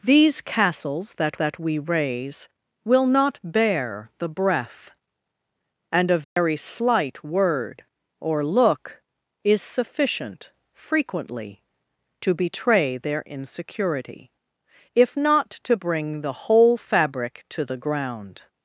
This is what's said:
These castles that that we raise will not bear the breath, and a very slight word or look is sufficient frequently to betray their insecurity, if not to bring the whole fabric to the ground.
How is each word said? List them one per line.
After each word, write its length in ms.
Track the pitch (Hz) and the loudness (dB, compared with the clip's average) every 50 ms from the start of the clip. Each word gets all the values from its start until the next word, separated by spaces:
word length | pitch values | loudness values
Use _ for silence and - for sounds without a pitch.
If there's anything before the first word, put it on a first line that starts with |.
| - | 4
These 380 | 220 277 302 302 311 277 - | 6 6 6 6 6 2 -2
castles 720 | _ - - 233 208 180 165 - - 147 139 160 202 - - | _ -4 0 2 2 0 0 -4 -6 -6 -4 -6 -6 -8 -4
that 240 | - 160 151 - | -2 -2 -2 0
that 240 | - 160 151 - - | -2 -4 -4 -2 -4
we 200 | 165 165 156 151 | -4 -4 -4 -4
raise 720 | 147 160 170 165 147 135 123 123 127 139 139 - - _ _ _ _ _ _ _ _ | -2 -2 -2 -2 0 -2 -4 -6 -8 -10 -12 -14 -18 _ _ _ _ _ _ _ _
will 220 | 214 247 262 262 | 2 4 4 4
not 320 | 254 254 277 277 277 - - | 4 4 4 2 0 -2 -6
bear 680 | - 170 160 220 226 220 185 151 127 117 101 104 110 113 _ _ | -14 -2 0 2 2 2 0 -2 -2 -4 -6 -10 -12 -14 _ _
the 100 | 170 165 | -8 -8
breath, 600 | 156 185 190 196 175 139 120 - - - - - _ _ _ _ _ _ _ _ _ _ _ _ _ _ _ _ _ _ _ _ | -4 -2 0 0 0 0 -2 -6 -14 -20 -20 -20 _ _ _ _ _ _ _ _ _ _ _ _ _ _ _ _ _ _ _ _
and 200 | - 180 180 180 | 0 0 2 2
a 80 | 180 165 | 0 0
very 380 | 143 _ _ 180 175 160 156 | 0 _ _ 0 0 0 -2
slight 680 | 147 - - - - 233 247 240 202 156 135 _ - - | -4 -6 -14 -8 -2 0 0 2 0 0 -4 _ -12 -12
word 600 | 147 160 190 196 180 156 135 117 107 - - - _ _ _ _ _ _ _ | -4 -2 0 0 0 0 -2 -4 -8 -10 -16 -20 _ _ _ _ _ _ _
or 260 | - 160 156 147 147 | -4 -2 -2 -2 -2
look 560 | 147 180 240 254 202 147 - _ - - _ _ _ _ _ _ _ _ _ | 0 2 4 4 4 4 0 _ -20 -20 _ _ _ _ _ _ _ _ _
is 200 | _ 208 214 202 | _ 2 2 2
sufficient 880 | - - - - 233 - _ - 285 - - - 147 107 92 - - - _ _ _ _ | 0 -6 -6 -6 -6 -4 _ -2 0 0 0 -6 -8 -10 -12 -14 -20 -20 _ _ _ _
frequently 880 | _ _ - - 311 311 - - - 165 - - 123 120 107 101 98 _ _ _ _ _ _ _ _ _ _ _ _ _ | _ _ -6 -2 -2 -2 -2 -2 -4 -6 -6 -6 -8 -8 -8 -10 -14 _ _ _ _ _ _ _ _ _ _ _ _ _
to 140 | - 196 175 | -2 -2 0
betray 640 | 151 180 170 - - - 247 226 196 151 131 127 127 | 0 -2 -4 -4 -4 0 2 2 2 2 0 -2 -4
their 240 | - 147 147 151 | -4 -4 -4 -4
insecurity, 1080 | - - 143 139 135 - - - 170 - - - 202 180 151 135 123 - - - - _ _ _ _ _ _ _ _ _ _ _ _ _ _ | -6 -8 -10 -10 -10 -10 -10 -12 -12 -10 -6 -4 -2 -2 -2 -4 -6 -10 -16 -18 -18 _ _ _ _ _ _ _ _ _ _ _ _ _ _
if 220 | 233 247 - - | 4 4 4 2
not 320 | 285 285 302 302 302 - _ - - | -2 2 2 2 2 2 _ -12 -16
to 120 | _ - 240 | _ -2 0
bring 460 | 190 - 175 165 156 151 151 151 151 | 0 0 -2 -2 -2 -4 -4 -6 -6
the 120 | 147 143 | -6 -6
whole 440 | 131 - - - 220 226 233 233 240 | -6 -6 0 4 6 8 8 6 6
fabric 680 | 226 - - 226 180 156 143 139 131 120 120 _ - _ _ | 2 -2 2 2 4 4 2 0 -4 -6 -6 _ -14 _ _
to 160 | - - 143 | -6 -6 -4
the 120 | 120 135 | -4 -6
ground. 640 | 123 - 147 147 147 139 127 120 110 104 95 90 - - _ _ _ | -6 -4 -4 -2 -2 -4 -6 -6 -8 -12 -14 -16 -20 -20 _ _ _